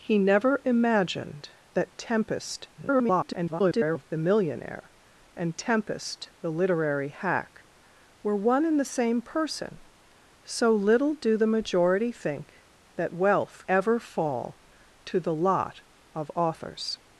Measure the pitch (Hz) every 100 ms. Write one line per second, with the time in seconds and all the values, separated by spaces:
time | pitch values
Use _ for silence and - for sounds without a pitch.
0 | - 214 196 202 254 277 254 233 233 220
1 | 175 139 - 147 - - _ - - -
2 | - 226 214 143 - - - - - 269
3 | 233 185 - 190 170 165 190 226 156 160
4 | - 160 160 214 170 120 - - - _
5 | _ _ _ - 170 - - 220 - -
6 | - - - _ 170 160 185 165 151 143
7 | 139 - 190 139 - - - _ _ _
8 | _ _ 208 208 214 262 330 302 269 -
9 | 233 240 - 320 311 - - - - _
10 | _ _ _ _ - - 233 220 196 240
11 | 285 294 220 220 220 220 214 180 175 190
12 | 240 - 170 143 147 - _ _ _ -
13 | 170 170 196 185 110 - - 190 196 233
14 | - - 156 123 - - - - - _
15 | - 190 170 156 185 175 - - _ _
16 | _ 160 147 - 165 156 - - - -
17 | _